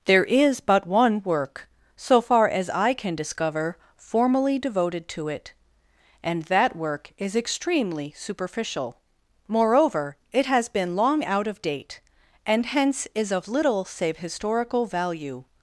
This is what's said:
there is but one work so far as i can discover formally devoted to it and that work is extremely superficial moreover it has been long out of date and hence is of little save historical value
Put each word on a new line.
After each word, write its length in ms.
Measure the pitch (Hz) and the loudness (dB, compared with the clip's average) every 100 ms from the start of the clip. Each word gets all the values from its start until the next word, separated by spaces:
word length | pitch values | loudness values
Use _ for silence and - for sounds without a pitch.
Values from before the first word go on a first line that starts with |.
there 180 | - 190 | 6 4
is 360 | - 254 285 254 | 6 4 4 2
but 280 | - 196 170 | 2 2 2
one 340 | 202 240 214 | 2 2 2
work 480 | 190 156 135 - - _ _ | -2 -2 -2 -10 -20 _ _
so 260 | - - 247 | -20 4 4
far 260 | 233 240 214 | 6 4 4
as 220 | 185 180 | 2 -4
i 240 | 175 220 | 0 0
can 220 | 262 196 | -2 -4
discover 640 | 160 151 - 160 156 160 - _ | -6 -6 -4 -2 -2 -4 -6 _
formally 640 | _ - 226 247 262 269 277 | _ -2 2 2 2 2 0
devoted 500 | 269 196 175 175 165 | -2 0 -2 -2 -10
to 180 | - 151 | -8 -6
it 260 | 147 - _ _ _ _ _ _ _ | -6 -12 _ _ _ _ _ _ _
and 200 | - 170 | -4 -4
that 300 | 156 185 170 | 2 2 2
work 380 | 165 160 147 - _ | 0 -6 -6 -10 _
is 180 | 196 | -4
extremely 800 | 220 233 - - 339 202 156 147 | -2 -4 -6 0 0 0 -4 -8
superficial 840 | - - 196 180 - 220 160 123 - _ _ _ _ - | -10 -12 -8 -6 -6 -6 -6 -8 -10 _ _ _ _ -4
moreover 680 | 220 220 254 311 160 143 - _ | 0 4 4 4 0 -6 -10 _
it 140 | 240 | -2
has 240 | 269 262 226 | 2 0 0
been 260 | 202 180 | -4 -2
long 300 | 180 240 302 | 0 2 0
out 220 | - 196 208 | 0 -2 -4
of 140 | 196 | -6
date 400 | 165 143 - - _ _ _ _ - | -6 -6 -10 -20 _ _ _ _ -2
and 180 | 220 | 0
hence 420 | 233 285 277 269 - | 0 2 2 0 -6
is 200 | 214 208 | -4 -2
of 160 | 190 202 | -2 -2
little 340 | 254 311 202 | 0 2 0
save 360 | 185 - 165 160 | -4 -4 -4 -2
historical 680 | 170 - 214 226 240 247 226 | -8 -6 -2 -2 0 -2 -2
value 560 | 180 180 165 143 127 127 _ | -2 -4 -4 -8 -10 -14 _